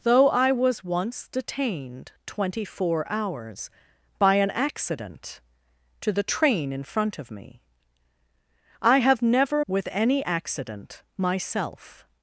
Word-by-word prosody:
Though 250 +4 +7
I 260 +1 +4
was 255 -3 +1
once 180 +7 -4
detained 190 - -5
twenty 205 +2 -4
four 170 -5 -2
hours 160 - -5 0.5
by 195 -1 +6
an 200 0 +3
accident 165 - -4 0.6
to 210 - 0
the 200 0 0
train 190 - +1
in 135 +1 -6
front 215 +5 -2
of 135 - -10
me, 105 -3 -15 1.2
I 240 +4 +7
have 265 -2 +4
never 265 +5 +3
with 195 0 -2
any 245 +8 +2
accident 145 - -5 0.2
myself. 185 0 -4
200 Hz, 125 wpm, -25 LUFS, 165-250 Hz, 1.2 s, Though